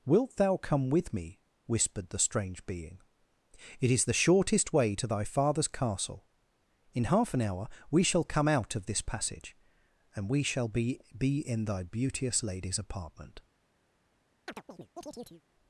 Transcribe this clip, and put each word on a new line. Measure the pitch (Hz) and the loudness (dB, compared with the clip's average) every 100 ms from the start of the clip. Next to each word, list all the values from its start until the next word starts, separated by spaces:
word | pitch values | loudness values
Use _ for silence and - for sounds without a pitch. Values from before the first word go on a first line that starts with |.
"Wilt | 127 185 262 - | 4 4 4 0
thou | 196 185 | 2 2
come | - 147 131 | 0 0 2
with | 160 - | 0 0
me?" | 101 82 - _ _ - | -6 -8 -14 _ _ -2
whispered | 113 - - 92 | 0 0 -2 -8
the | 101 | -2
strange | - 113 95 90 | 0 0 -4 -8
being; | - 87 80 92 _ _ _ _ _ - - - | -8 -8 -10 -16 _ _ _ _ _ -20 -20 -2
"it | 123 | 2
is | 123 | 4
the | - - | 2 2
shortest | - 190 185 214 - | 6 6 6 2 4
way | 156 113 | 2 2
to | 101 107 | 0 -2
thy | 104 | -2
father's | 104 - 143 151 147 | 0 2 2 2 -2
castle. | - 123 98 - - _ _ _ _ _ _ _ | -2 -2 -2 -6 -10 _ _ _ _ _ _ _
In | - | -2
half | 110 185 240 | 4 4 4
an | 131 | 0
hour | 107 92 110 - - | 0 -4 -8 -12 2
we | 151 | 4
shall | 185 175 | 4 2
come | - 156 147 | 2 2 4
out | 143 101 107 | 2 0 -6
of | |
this | 92 104 | -4 -4
passage, | - 113 - - - _ _ _ _ _ _ | -4 -4 -6 -8 -16 _ _ _ _ _ _
and | - 101 | -8 -2
we | 143 | 0
shall | 135 135 117 | 0 -2 -2
be | 117 117 135 _ - | 0 0 -4 _ -2
be | 135 143 | 0 0
in | - 113 | -2 -2
thy | 110 95 | -2 -4
beauteous | 90 113 131 - 131 - | -4 -2 -2 -2 -2 -2
lady's | 107 92 92 95 | -4 -6 -6 -6
apartment. | 98 - 80 - 69 - _ _ _ _ _ _ _ _ _ _ - - - 190 185 - 302 - 240 165 _ _ | -6 -10 -10 -14 -18 -18 _ _ _ _ _ _ _ _ _ _ -14 -14 -14 -18 -16 -14 -14 -14 -16 -20 _ _